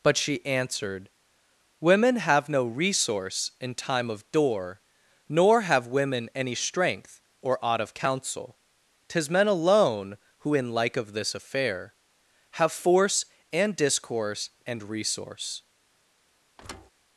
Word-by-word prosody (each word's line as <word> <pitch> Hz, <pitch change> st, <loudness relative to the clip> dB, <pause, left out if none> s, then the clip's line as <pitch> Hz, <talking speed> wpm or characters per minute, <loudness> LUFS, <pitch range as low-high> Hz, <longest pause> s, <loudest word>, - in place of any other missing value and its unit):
but 150 Hz, -1 st, +5 dB
she 145 Hz, -3 st, 0 dB
answered, 125 Hz, -8 st, -3 dB, 0.7 s
"Women 200 Hz, +10 st, +5 dB
have 145 Hz, -7 st, +3 dB
no 135 Hz, -4 st, +1 dB
resource 125 Hz, -, 0 dB
in 125 Hz, -1 st, -8 dB
time 125 Hz, -1 st, -2 dB
of 110 Hz, -1 st, -9 dB
door, 100 Hz, -, 0 dB, 0.5 s
nor 190 Hz, +10 st, +6 dB
have 130 Hz, -, +2 dB
women 125 Hz, -2 st, -2 dB
any 130 Hz, -2 st, -4 dB
strength -, -, -2 dB, 0.2 s
or 130 Hz, 0 st, -2 dB
aught 115 Hz, -1 st, +1 dB
of 105 Hz, -, -7 dB
counsel. 130 Hz, 0 st, -4 dB, 0.5 s
'Tis 165 Hz, -3 st, -2 dB
men 195 Hz, +4 st, +4 dB
alone 175 Hz, -, +3 dB, 0.2 s
who 150 Hz, -, -2 dB
in 125 Hz, -5 st, 0 dB
like 115 Hz, +1 st, 0 dB
of 105 Hz, -3 st, -5 dB
this 105 Hz, -1 st, -2 dB
affair 135 Hz, -1 st, -4 dB, 0.6 s
have 160 Hz, -1 st, +2 dB
force 190 Hz, +4 st, +3 dB, 0.3 s
and 200 Hz, +5 st, +1 dB
discourse 115 Hz, -8 st, -1 dB, 0.2 s
and 120 Hz, -3 st, -7 dB
resource." 105 Hz, +1 st, -5 dB
135 Hz, 120 wpm, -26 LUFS, 115-165 Hz, 0.7 s, nor